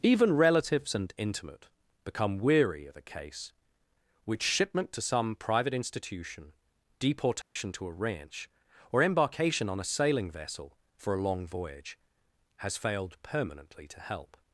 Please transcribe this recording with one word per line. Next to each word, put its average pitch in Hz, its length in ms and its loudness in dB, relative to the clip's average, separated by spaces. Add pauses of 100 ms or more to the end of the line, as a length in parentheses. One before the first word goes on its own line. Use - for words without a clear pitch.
Even 220 320 8
relatives 160 600 4
and 98 200 -2
intimate 101 540 -6 (360)
become 98 340 -2
weary 104 480 4
of 71 100 -16
a - 60 -18
case - 500 -12 (720)
which 110 160 -2
shipment - 520 0
to - 80 -6
some 113 340 0
private 123 400 0
institution, 85 800 -8 (440)
deportation 131 760 -2
to 92 140 -10
a 87 80 -8
ranch, 85 560 -6 (420)
or 127 120 4
embarkation 160 680 2
on 95 100 -2
a 95 100 -6
sailing 139 420 2
vessel 76 440 -12 (220)
for - 160 -2
a 95 80 2
long 95 240 0
voyage 82 540 -10 (580)
has - 200 -6
failed 98 460 -4
permanently 76 680 -6
to - 120 -18
help. 87 380 -10 (160)